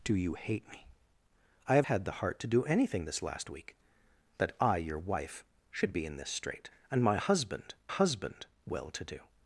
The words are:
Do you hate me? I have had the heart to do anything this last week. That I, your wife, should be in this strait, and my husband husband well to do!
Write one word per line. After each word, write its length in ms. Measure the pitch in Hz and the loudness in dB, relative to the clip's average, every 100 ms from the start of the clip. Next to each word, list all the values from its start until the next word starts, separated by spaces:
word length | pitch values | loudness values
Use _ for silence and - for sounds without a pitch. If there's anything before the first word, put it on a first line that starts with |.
Do 120 | - | 2
you 180 | 98 87 | 2 2
hate 360 | 78 - 110 - | -2 -4 -4 -6
me? 160 | - - - _ _ _ _ _ _ - | -20 -20 -20 _ _ _ _ _ _ 4
I 80 | |
have 120 | 135 139 | 4 6
had 180 | 107 | 0
the 80 | 87 | 0
heart 280 | - 95 - | -2 -2 -2
to 80 | 117 | 2
do 160 | 117 | 2
anything 420 | 143 180 269 95 78 | 4 2 2 0 -4
this 160 | - | -6
last 280 | 82 - - | -6 -6 -8
week. 260 | 69 - - _ _ _ _ _ - | -12 -14 -20 _ _ _ _ _ -2
That 160 | 90 - | -2 2
I, 180 | 120 90 | 2 2
your 200 | 82 78 | 0 -4
wife, 460 | 92 90 69 - - _ _ | -2 -4 -4 -12 -20 _ _
should 220 | - - | -2 0
be 120 | 85 78 | 0 -4
in 100 | 69 | -8
this 140 | 69 | -8
strait, 400 | - - - - - _ | -6 -6 -8 -14 -20 _
and 140 | 131 | 4
my 140 | 117 | 4
husband 600 | 104 - 196 117 - - - - | 4 2 2 2 -6 -8 -20 -10
husband 600 | - 196 110 - - - _ | 2 2 2 -6 -10 -20 _
well 240 | - 80 78 | -8 -6 -6
to 140 | - | -10
do! 140 | 87 - - _ | -10 -12 -14 _